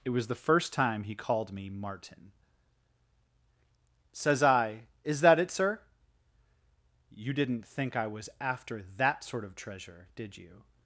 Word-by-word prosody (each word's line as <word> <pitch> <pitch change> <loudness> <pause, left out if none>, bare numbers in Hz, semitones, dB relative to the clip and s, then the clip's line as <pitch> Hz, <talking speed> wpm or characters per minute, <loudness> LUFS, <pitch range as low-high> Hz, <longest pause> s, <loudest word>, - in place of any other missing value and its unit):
"It 130 - -4
was 125 -2 -1
the 125 - -4
first 160 +8 +2
time 115 -6 +1
he 110 +1 -9
called 110 0 -2
me 100 0 -11
Martin. 100 -1 -12 1.8
Says 145 -2 +1
I: 115 -5 +4 0.2
"'Is 150 -1 -3
that 165 -1 +9
it, 175 +1 0
sir?' 200 +3 0 1.3
"'You 120 +7 -7
didn't 125 -6 -2
think 130 +1 -6
I 115 -2 -1
was 105 -1 -10
after 125 -4 -5 0.2
that 130 - +2
sort 120 -5 -8
of 95 -2 -17
treasure, 95 -5 -14
did 105 -5 -12
you? 90 +4 -22
115 Hz, 150 wpm, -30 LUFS, 100-135 Hz, 1.8 s, that